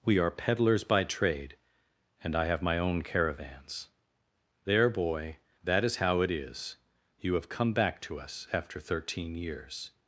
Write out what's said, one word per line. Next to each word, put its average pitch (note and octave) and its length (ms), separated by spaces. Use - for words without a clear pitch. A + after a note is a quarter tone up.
We G#2 140
are E2+ 140
peddlers A2+ 520
by G2+ 200
trade, D2+ 520
and D#2+ 140
I D#2+ 80
have E2 180
my E2+ 160
own F2 240
caravans. D2 840
There, G#2+ 240
boy, D#2+ 500
that F#2 200
is A#2 140
how F2+ 240
it F2+ 100
is C#2 460
you F2+ 140
have E2 140
come A#2 240
back G#2 300
to D2 160
us - 340
after - 260
thirteen E2 560
years. - 560